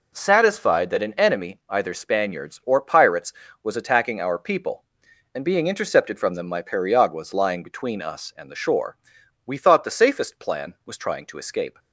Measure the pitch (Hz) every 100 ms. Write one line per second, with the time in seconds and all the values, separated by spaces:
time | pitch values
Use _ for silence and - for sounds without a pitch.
0 | _ - - 208 226 202 104 85 90 -
1 | 104 110 208 117 90 95 _ 98 92 87
2 | - 110 104 80 73 - - 131 - 165
3 | 123 104 - - - _ 107 98 - 123
4 | 117 107 90 85 - 95 - - _ _
5 | _ _ _ 127 139 185 160 196 208 143
6 | - 101 98 87 87 87 - 101 92 120
7 | 104 80 80 98 95 90 82 - 127 104
8 | 80 76 - - 71 71 - 107 50 _
9 | _ _ _ _ - 135 185 156 - -
10 | 247 269 123 _ - 76 73 - - -
11 | - 71 73 73 - 110 71 _ _